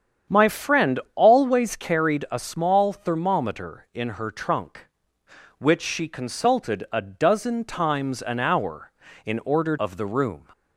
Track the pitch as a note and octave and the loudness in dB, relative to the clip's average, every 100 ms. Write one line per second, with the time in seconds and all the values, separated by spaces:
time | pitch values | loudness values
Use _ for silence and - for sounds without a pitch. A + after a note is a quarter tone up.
0 | _ _ _ G#3+ G#3+ - - C#4+ D#3+ B2+ | _ _ _ 4 4 2 0 2 2 0
1 | - - G3 B3+ C4 B3 A#3 - - D#3+ | -6 4 8 8 6 2 0 -6 -2 0
2 | D#3+ D3 - B2 - E3+ E3+ G3 G3+ G3 | 2 0 -4 -8 -6 -4 2 2 2 -2
3 | - E3 F3+ F#3 A#2 G2 F2 - _ A#2 | -4 -2 0 0 -2 -6 -10 -14 _ -8
4 | A#2+ G#2+ A2 - - D3 E2 - - _ | -6 -6 -8 -6 -2 -2 -2 -18 -20 _
5 | _ _ _ - - _ C3 E3 - - | _ _ _ -20 -20 _ 2 2 0 -6
6 | D#3 - B2 - A#3 B3+ - G2+ - A2+ | -8 -8 -8 0 2 2 -2 -6 -4 -6
7 | G2 F#2+ D#3+ G#3+ B3 A#3 A3+ - D#3+ C#3+ | -6 2 2 2 -2 -6 -6 -2 0 0
8 | C3+ B2 - A#2+ C3+ F3 F#2+ D2+ - _ | -2 -6 -6 -2 0 0 -2 -8 -18 _
9 | - - - A2 - D3+ D#3+ D#3 G#2 F2+ | -20 -14 -6 -6 -2 -2 0 -2 -4 -4
10 | G2+ A#2+ C3 D2+ C#2+ _ _ | -4 -2 -2 -6 -18 _ _